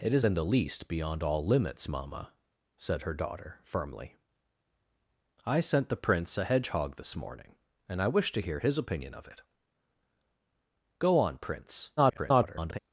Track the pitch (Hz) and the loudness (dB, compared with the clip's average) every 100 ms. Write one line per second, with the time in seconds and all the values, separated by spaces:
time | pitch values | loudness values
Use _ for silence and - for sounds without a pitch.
0 | 113 139 113 87 80 123 80 - - 82 | 2 4 4 2 2 2 2 -4 -4 -4
1 | 78 80 78 76 80 131 85 - - 69 | -2 -2 0 0 2 2 2 -4 -6 -4
2 | 67 - - _ _ _ _ _ - 82 | -6 -12 -14 _ _ _ _ _ -4 -4
3 | - 76 85 - 90 - _ 95 71 52 | -4 -4 -6 -6 -14 -18 _ -4 -4 -8
4 | - _ _ _ _ _ _ _ _ _ | -14 _ _ _ _ _ _ _ _ _
5 | _ _ _ _ - 147 165 143 131 101 | _ _ _ _ 0 0 4 2 2 -2
6 | - 87 87 - 92 127 127 82 73 71 | 2 2 0 -2 2 0 2 -2 -2 -4
7 | - 82 60 62 - _ _ _ - 90 | -6 -6 -8 -14 -18 _ _ _ -8 -2
8 | 101 185 196 113 90 73 123 143 - 82 | 2 2 0 -4 -4 0 0 0 -2 -6
9 | 67 - - - _ _ _ _ _ _ | -6 -14 -16 -20 _ _ _ _ _ _
10 | _ _ _ _ _ _ _ _ _ _ | _ _ _ _ _ _ _ _ _ _
11 | - 175 95 67 - 78 - - - - | 4 4 4 -2 -8 -8 -4 -6 -4 4
12 | 135 - - 127 117 - 82 - _ | 4 4 4 4 4 -2 -6 -8 _